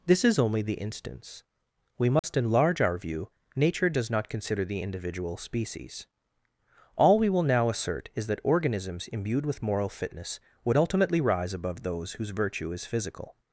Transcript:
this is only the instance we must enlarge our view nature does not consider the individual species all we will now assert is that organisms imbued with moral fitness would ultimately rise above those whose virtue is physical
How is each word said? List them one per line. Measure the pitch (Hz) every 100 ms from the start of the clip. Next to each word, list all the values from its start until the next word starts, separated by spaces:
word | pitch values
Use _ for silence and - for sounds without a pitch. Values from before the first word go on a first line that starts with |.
| -
this | 180
is | 240 185
only | 117 110
the | 104 104
instance | 104 - - 64 - - _ _ _ _ _ -
we | 123
must | 147 -
enlarge | 143 117 113 156 175
our | 104 87
view | 85 78 92 _ _
nature | - 156 - 180
does | 147 113
not | 110 -
consider | 110 - 101
the | 92 101
individual | 95 92 87 87 87 85
species | - 117 110 - 64 - - _ _ _ _ _ _ _ _ -
all | 151 214
we | 220
will | 185
now | 156 123 117
assert | 107 - 76 -
is | - 107
that | 107
organisms | - 170 156 104 95 87 -
imbued | 110 101 123
with | 147 135
moral | 110 101 101
fitness | - 92 82 87 - _ _
would | 120 127
ultimately | 170 190 185 170
rise | 127 90 90
above | 92 90 85
those | 90 85 87
whose | - 104
virtue | 98 101 - 82
is | 90
physical | - 117 95 - - _ _